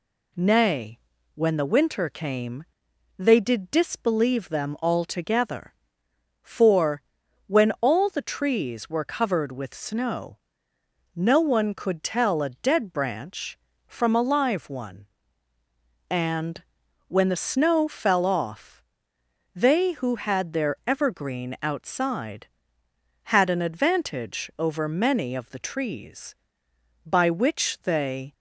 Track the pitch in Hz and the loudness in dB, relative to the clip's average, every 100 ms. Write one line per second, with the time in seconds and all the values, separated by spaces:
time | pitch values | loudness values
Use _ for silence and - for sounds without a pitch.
0 | _ _ _ - 185 226 220 139 107 113 | _ _ _ -2 2 4 2 0 -6 -14
1 | _ _ _ - 160 156 143 226 311 - | _ _ _ -2 0 0 2 2 2 -2
2 | 165 - 151 131 120 123 165 _ _ _ | -6 -4 -6 -4 -6 -10 -14 _ _ _
3 | _ - 185 226 208 240 185 311 349 - | _ -2 6 6 6 -2 0 0 0 -2
4 | 233 220 240 247 - 151 143 147 170 170 | -2 2 2 0 -2 -4 -4 -2 0 0
5 | 165 180 165 226 240 127 - _ _ _ | 0 -6 -2 -2 -2 -6 -12 _ _ _
6 | _ _ _ _ - - 226 190 156 147 | _ _ _ _ -20 4 6 6 2 -2
7 | _ _ _ _ - 202 214 - 247 339 | _ _ _ _ 2 4 4 4 4 4
8 | 392 302 - - 285 247 131 113 - 156 | 2 -2 -6 -4 -2 -2 -4 -6 -6 -6
9 | 151 - 226 175 143 127 139 - - 220 | -6 -4 0 0 -2 -6 -8 -10 -8 -4
10 | 247 139 95 101 _ _ _ _ _ _ | -2 -4 -8 -16 _ _ _ _ _ _
11 | _ 165 196 285 320 226 214 196 190 170 | _ -2 4 4 4 2 0 -2 -4 -4
12 | - 233 226 160 143 123 254 320 208 147 | -4 0 2 2 -2 -2 0 0 0 -2
13 | 131 107 151 - - - _ _ _ - | -2 -4 -10 -12 -12 -14 _ _ _ -2
14 | 233 233 247 285 262 196 - 131 107 92 | 2 2 2 0 0 -2 -6 -10 -8 -12
15 | 101 _ _ _ _ _ _ _ _ _ | -20 _ _ _ _ _ _ _ _ _
16 | _ 180 165 165 165 165 _ _ _ _ | _ -2 0 -2 -4 -8 _ _ _ _
17 | _ 185 190 180 - 262 320 330 311 - | _ 2 2 0 -2 0 2 2 0 0
18 | 208 180 180 180 113 107 - _ _ _ | 2 2 2 0 -2 -8 -20 _ _ _
19 | _ _ _ _ _ 180 240 320 370 320 | _ _ _ _ _ 0 4 4 2 0
20 | 247 233 - 190 175 160 147 - - 269 | -2 -2 -2 -2 0 0 0 -2 -4 0
21 | 196 - 139 127 123 - 151 143 - - | -2 -2 -6 -6 -8 -6 -4 -6 -8 -6
22 | 269 208 110 107 - _ _ _ _ _ | -4 -4 -8 -12 -18 _ _ _ _ _
23 | _ _ - 208 185 175 170 165 302 370 | _ _ 2 4 4 0 -2 0 0 0
24 | - 139 110 - - - 160 151 156 165 | -4 -8 -8 -10 -12 -4 -2 -2 -4 0
25 | 240 254 127 127 123 127 - - 254 123 | 0 0 -2 -6 -8 -12 -8 -6 -6 -8
26 | 92 - - - _ _ _ _ _ _ | -12 -18 -20 -20 _ _ _ _ _ _
27 | 160 180 170 170 254 - - - - 160 | 0 2 2 2 0 0 -6 -4 -2 0
28 | 139 131 135 _ | -2 -6 -10 _